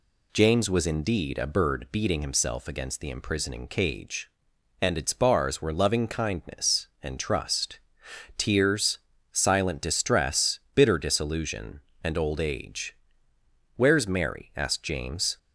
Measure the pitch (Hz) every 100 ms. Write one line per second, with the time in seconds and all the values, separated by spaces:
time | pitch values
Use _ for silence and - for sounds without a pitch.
0 | _ _ _ - 110 120 101 92 82 78
1 | 78 113 67 65 67 95 78 65 - 107
2 | 104 78 71 - 67 60 - 67 65 -
3 | 73 65 - 78 71 60 60 - 87 50
4 | - - - _ _ _ _ _ 92 80
5 | 73 - 127 101 67 - 80 80 101 117
6 | 117 - 110 87 - - - - - _
7 | 69 65 - 101 - - - - _ _
8 | - - - - - 101 98 104 - -
9 | _ _ _ - - 95 92 73 82 -
10 | - 117 67 - - - _ - 135 85
11 | 73 - 76 80 78 53 53 73 _ _
12 | 82 78 76 76 78 65 - - - _
13 | _ _ _ _ _ _ _ - 131 156
14 | 101 92 71 - - - 71 - - 69
15 | 62 - - - _